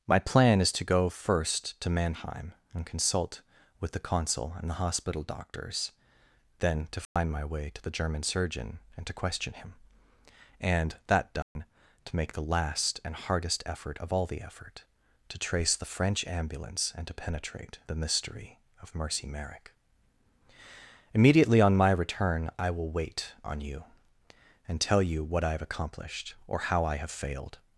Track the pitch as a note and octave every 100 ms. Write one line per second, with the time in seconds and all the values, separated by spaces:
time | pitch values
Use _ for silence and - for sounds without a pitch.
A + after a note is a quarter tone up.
0 | - F#2+ - C3 B2+ G2+ F2+ - F2 F#2
1 | F2+ - - F2+ D#2+ - - - F2+ E2+
2 | E2+ D#2+ - - E2+ - _ F2 E2 E2
3 | - F#2+ F2 - _ _ _ _ E2 F#2+
4 | - F2+ D#2+ - C#2 E2 E2 D2+ F2+ -
5 | - D#2+ D2 - - - - - - _
6 | _ _ _ _ _ _ F2 D#2 D2+ -
7 | - F2 E2 D2 D2 D#2 D2+ - F#2+ -
8 | D#2+ D#2 D2+ F#2 F2+ B1+ A1 - - -
9 | F#2 - F#2 - - - F2 - - _
10 | _ _ - - - _ F#2+ F2 D#2+ -
11 | - F#2+ - D2+ - D2+ - _ _ _
12 | - F2 D#2 - D#2 E2+ D#2+ D2+ - -
13 | E2 D#2+ - F#2 E2 - - - D#2 D2
14 | F2 F#2 F2+ - A2 - - - _ _
15 | _ _ _ - - F2 E2 - - -
16 | F#2+ G2+ - F2 D#2+ C#2 - F#2+ - -
17 | E2 - - D#2 - - - - - D#2+
18 | D#2+ - - - - - _ _ - E2
19 | D#2 - C2+ D2 C#2+ - - _ _ _
20 | _ _ _ _ _ - - - - -
21 | _ A2 B2+ D#3 C#3+ A2+ G2+ F#2+ F#2+ F#2+
22 | E2+ - F#2+ E2 D#2+ - F2+ F2 D#2+ E2
23 | D#2+ - - - - D2 D2 C#2+ - _
24 | _ _ _ - _ _ - E2 - G2+
25 | F#2 D#2 D#2 E2+ D#2+ D#2 D#2 - D#2 -
26 | E2 - - - - F#2+ - F2+ D#2+ D2
27 | D2+ - C#2+ C2+ C2+ - _